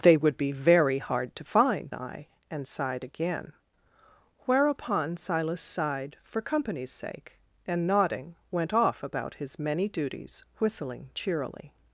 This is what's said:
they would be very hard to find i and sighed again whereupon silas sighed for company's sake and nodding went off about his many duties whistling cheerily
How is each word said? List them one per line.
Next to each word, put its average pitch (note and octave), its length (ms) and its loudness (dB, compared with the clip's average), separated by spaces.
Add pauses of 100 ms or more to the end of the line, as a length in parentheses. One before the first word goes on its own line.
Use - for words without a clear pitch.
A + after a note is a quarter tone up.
they E3+ 140 10
would D3 180 2
be C#3 160 -4
very C#3 460 4
hard B2+ 380 -4
to - 80 -10
find G#3 500 2
i - 340 -10 (220)
and D3 180 -6
sighed C3 360 -4
again D#3+ 500 -6 (920)
whereupon B3 720 2
silas E3 460 -2
sighed C#3+ 640 -4
for - 180 -4
company's G#3 500 -2
sake - 460 -12 (300)
and F3 180 0
nodding F3 500 2 (140)
went E3+ 240 0
off G#3+ 300 2
about C3+ 320 -4
his - 240 -8
many D3+ 280 0
duties D3 560 -6 (140)
whistling C3+ 560 -4
cheerily - 580 -4 (220)